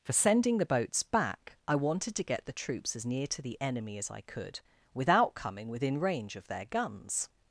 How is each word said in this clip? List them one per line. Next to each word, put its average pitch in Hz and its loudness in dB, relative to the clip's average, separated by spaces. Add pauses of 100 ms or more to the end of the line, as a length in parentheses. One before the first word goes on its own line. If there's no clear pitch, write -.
For - -2
sending 233 6
the 185 4
boats - 0
back - -2 (100)
I 147 4
wanted 156 0
to - -2
get - -2
the - -8
troops - -4
as 113 -8
near 131 -2
to - -4
the 127 -8
enemy 113 -4
as 101 -6
I 107 -10
could - -10 (360)
without 170 4
coming 104 -6
within 135 0
range 151 -2
of 98 -14
their 95 -6
guns. 131 -4 (200)